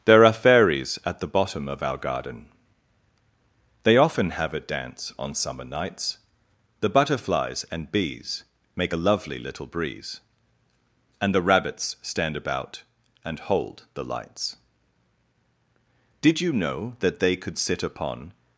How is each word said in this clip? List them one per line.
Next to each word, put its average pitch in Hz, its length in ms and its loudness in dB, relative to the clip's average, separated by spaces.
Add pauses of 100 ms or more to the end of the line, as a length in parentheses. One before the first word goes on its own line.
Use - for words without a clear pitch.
There 110 200 10
are 110 80 8
fairies 101 720 4
at 87 140 -4
the 90 80 -4
bottom 80 420 -2
of 69 140 -6
our 67 140 -4
garden! 64 480 -8 (1400)
They 113 140 6
often 131 340 2
have 78 240 -4
a 76 40 -4
dance 65 600 -10
on 69 160 -8
summer 65 280 -6
nights; 73 540 -8 (640)
The 104 100 0
butterflies 95 800 0
and 82 220 -8
bees 73 520 -4 (320)
make 87 200 -2
a 82 100 -2
lovely 92 360 0
little 65 280 -10
breeze, 67 540 -8 (1000)
And 101 140 0
the 92 80 2
rabbits - 580 0
stand 80 360 -4
about 67 460 -6 (420)
and 80 160 -8
hold 80 540 -2
the 67 100 -8
lights. - 500 -10 (1700)
Did 160 180 4
you 175 140 0
know 92 480 -4
that 90 180 0
they 92 160 2
could 90 240 -10
sit - 240 -4
upon 73 480 -8 (260)